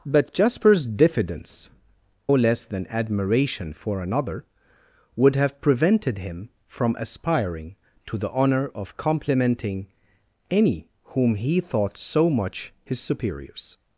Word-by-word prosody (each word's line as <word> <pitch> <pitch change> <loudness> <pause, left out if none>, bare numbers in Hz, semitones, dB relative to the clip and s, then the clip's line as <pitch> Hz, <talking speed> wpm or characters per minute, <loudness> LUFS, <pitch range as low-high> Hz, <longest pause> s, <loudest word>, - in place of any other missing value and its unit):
But 145 0 +2
Jasper's 210 - +5
diffidence, 110 - +1 0.6
less 115 -3 +4
than 95 -4 -7
admiration 110 - -1
for 100 +4 -5
another, 90 +1 -4 0.7
would 135 +3 +5
have 140 0 0
prevented 145 - +2
him 95 +4 -10 0.2
from 120 -2 -1
aspiring 105 - -2 0.3
to - - -6
the - - -4
honor 135 +1 +1
of 100 -4 -10
complimenting 125 -10 -1 0.6
any 205 +1 +1
whom 125 -4 +1
he 140 - 0
thought 110 - -3
so 160 +2 +3
much 115 - -3
his - - +1
superiors. 70 -1 -1
120 Hz, 115 wpm, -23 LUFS, 100-145 Hz, 0.7 s, Jasper's